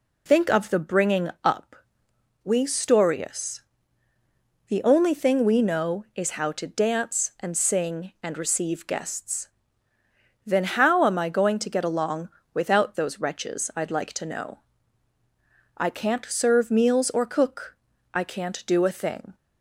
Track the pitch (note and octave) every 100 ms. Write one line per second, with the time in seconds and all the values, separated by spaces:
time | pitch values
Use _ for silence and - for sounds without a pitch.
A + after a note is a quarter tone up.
0 | _ _ - D#4 E4+ G#3+ G3 F#3 D#3+ F#3
1 | G3+ F#3+ F3 - F3 - _ - _ _
2 | _ _ _ _ F#3 A#3+ C#4 - - A3+
3 | F#3 D3+ - - - - _ _ _ _
4 | _ _ _ _ _ _ _ G3+ A3+ D4+
5 | F4 D#4 B3+ C4 G#3+ A#3 G#3 E3 E3 F#3
6 | - - E3+ - D3+ D#3 D#3 - G#3+ A#3
7 | A3+ - - _ F3+ E3+ - F#3+ E3+ E3
8 | F3+ _ E3+ D3+ E3 - E3+ E3 - -
9 | - - - - - _ _ _ _ _
10 | _ _ _ _ G#3+ F#3+ F#3 - C#4 F4+
11 | C4 F#3 E3+ F3 G3+ G#3+ G3 F#3 E3+ E3
12 | D#3+ D#3+ E3+ _ _ D3+ F3 G3+ - -
13 | D3 - D3 D3 - - - - D#3 D#3
14 | - - E3 - - - _ _ _ _
15 | _ _ _ _ _ _ _ - F3 -
16 | G#3+ A3+ - - A#3+ A#3+ A#3 A3 A#3+ B3
17 | B3+ A#3+ A#3 - B3+ - - _ _ _
18 | _ F3+ F3+ - F3+ G3 - F3 F#3 -
19 | E3+ - - - _ _